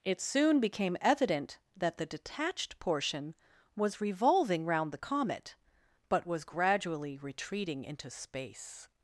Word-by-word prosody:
It 190 -1 0
soon 295 +2 +5
became 195 -5 0
evident 255 - +3 0.2
that 170 -3 -1
the 160 - -3
detached 300 - -4
portion 150 -3 -1 0.4
was 210 -1 -1
revolving 210 - +4
round 160 -2 +1
the 145 - -9
comet, 280 - -3 0.5
but - - +2
was 170 -3 -3
gradually 165 -4 +1
retreating 140 +2 -5
into 145 -2 -10
space. 130 +1 -10
175 Hz, 125 wpm, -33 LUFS, 150-210 Hz, 0.5 s, soon